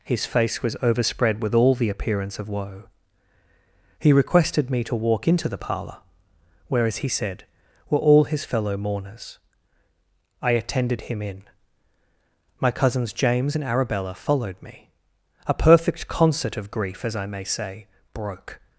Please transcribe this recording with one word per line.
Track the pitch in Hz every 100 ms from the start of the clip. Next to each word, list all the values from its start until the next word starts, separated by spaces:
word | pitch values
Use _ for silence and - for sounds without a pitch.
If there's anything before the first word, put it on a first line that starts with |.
His | - 123
face | - 127 117 -
was | 117 -
overspread | 123 117 120 - 117 107
with | 107
all | 117 127
the | 123 113
appearance | 98 - 104 98 -
of | 107
woe. | 101 98 98 101 _ _ _ _ _ _ _ _ _ _ _
He | 151
requested | 139 135 175 165 - 123
me | 123
to | 113
walk | 113 113 110 -
into | 175 113
the | 113
parlour; | - 95 92 - _ _ _ _ _ _ _
where, | 127
as | 113 -
he | 131
said, | - 104 95 - _ _ _ -
were | 147
all | 151 151
his | 147 147
fellow | - 117 104 101
mourners. | 104 101 98 110 - - _ _ _ _ _ _ _ _ _ _
I | 127
attended | 120 - 135 123 120
him | - 110
in. | 104 98 - _ _ _ _ _ _ _ _ _ _ _
My | 131
cousins | - 131 123 117
James | - 123 123 139
and | 151
Arabella | 139 120 123 104 95
followed | 92 - 147 107 92
me. | - - _ _ _ _ _ _ -
A |
perfect | - 139 165 - - -
concert | - 165 143 113 -
of | 101
grief, | 113 98 95
as | 117 104
I | 98
may | 101
say, | 95 - 98 98 - _ _
broke | 117 104 90 - - _